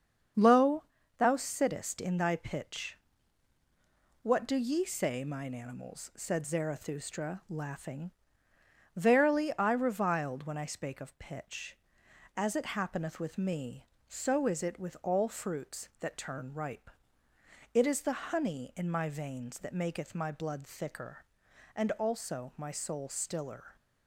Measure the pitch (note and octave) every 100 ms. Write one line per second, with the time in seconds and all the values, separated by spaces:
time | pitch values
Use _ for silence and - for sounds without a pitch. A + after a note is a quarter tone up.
0 | _ _ _ - A3 B3 C4+ D4+ - _
1 | _ _ A3+ C4 - - C4+ D#3+ - -
2 | F#3 F3+ F3 E3+ - D3 - - - -
3 | _ _ _ _ _ _ _ _ _ _
4 | _ _ A3+ B3 A#3+ C4+ A#3+ D#4 F#4+ -
5 | D#3 B2 C#3 C#3 C3+ B2 A#2+ B2+ B2+ -
6 | - - - E3+ D3 E3 D#3 D3 - D3
7 | - - D3+ F#3 - D#3 C#3+ C#3 - C#3
8 | F3 _ _ _ _ _ _ _ _ -
9 | G#3 B3 D4 D4 D4+ - G3+ B3 B3+ G#3
10 | F#3+ E3+ C#3+ C3 D3 D3+ D3 - C#3+ C3+
11 | C3 _ - C3+ - - - - _ _
12 | _ - - - G#3 D4+ - G#3+ F#3 F3+
13 | D#3+ - E3 - F#3+ D#3+ B2+ C3 - _
14 | _ - - C#4 C4+ E3 F3 F3 F3+ -
15 | F3 F#3 A3+ - G3+ D3+ C3 - - _
16 | D#3+ - - C3+ C3 D3 D3 - - -
17 | _ _ _ _ - - - A#3 C4 C#4+
18 | D4 B3+ - E4+ C4 C#3+ B2 - F3 E3+
19 | D#3+ D3 C#3+ C3 A#2+ - - F3+ E3+ E3
20 | D3+ E3+ D#3 D#3 D#3 D3 C#3 - D#3 -
21 | B2 - - _ _ - - - A3 -
22 | A3 A#3 - C3+ B2 - D3 - - D3+
23 | C#3 - - E3+ C#3 A#2+ - - _ _